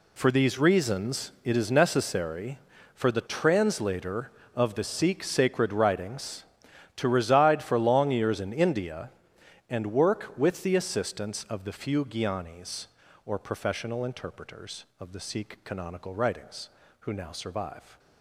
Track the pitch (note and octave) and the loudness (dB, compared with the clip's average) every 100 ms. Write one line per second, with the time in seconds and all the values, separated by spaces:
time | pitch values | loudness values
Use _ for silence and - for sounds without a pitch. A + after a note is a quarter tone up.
0 | _ - C3+ C3 C3 B2 D#3 G3 B2 F#2+ | _ 2 4 6 4 4 6 6 4 0
1 | G#2+ C3+ - _ A#2 A#2 G#2 C3 E3+ D3 | -2 -4 -8 _ 0 0 4 4 4 2
2 | - F#2+ E2 E2 A2+ C#3 _ - - _ | 0 -4 -4 -6 -8 -10 _ -20 -20 _
3 | B2+ A2+ - - D#3 F#3+ G#3+ - G#2 F2+ | 0 0 -4 0 4 4 2 0 -4 -4
4 | F#2 G#2 B2+ - - - A#2+ G#2 G2 - | -6 -8 -8 -18 -10 0 0 0 -6 0
5 | E3 F#3 - - B2+ - A2 G#2 G#2+ F#2 | 0 0 -2 2 2 2 0 4 2 2
6 | F#2 C#3 - - - _ - - - - | -6 -10 -10 -14 -18 _ -20 -20 -20 -4
7 | B2+ B2 A2 C3+ D#3 D3+ - A#2+ A2+ C3 | 2 2 6 6 6 4 0 2 4 4
8 | C#3+ B2 A2 G2 F#2+ B2 F3+ A#2+ E2+ D#2+ | 2 2 0 0 -4 0 0 0 -6 -10
9 | B2 _ _ _ - - _ A#2+ G#2 A#2 | -12 _ _ _ -20 -20 _ -4 0 4
10 | E3+ G#3+ - - D#3 F3 G3 F#3 - G#2+ | 4 2 -6 0 0 0 0 0 0 -4
11 | F2+ - G#2 G#2 - G#2+ G2 - - C#3+ | -4 -6 -8 -8 -8 -8 -8 -8 -2 -2
12 | C#3 A2+ G#2+ F#2+ E2+ E2+ F2 - - _ | -2 -2 0 -2 -6 -14 -12 -12 -14 _
13 | _ - - G2+ - A2 G#2 G2 A2+ A#2 | _ -20 -6 -6 -4 -2 -2 -2 -6 -4
14 | B2 - F2 - - - G2 - - _ | -6 -6 -12 -12 -18 -16 -14 -16 -18 _
15 | F#2 F#2 - A2 G#2 - - F#2+ E2+ F2 | -14 -12 -8 -6 -8 -14 -10 -8 -8 -10
16 | F#2+ F#2+ A#2+ F#2 - - - _ _ _ | -10 -2 0 -2 -12 -16 -16 _ _ _
17 | - G2+ E2 - F#2+ F#2+ F2+ - - - | -8 -6 -8 -10 -8 -6 -6 -10 -20 -20
18 | _ _ | _ _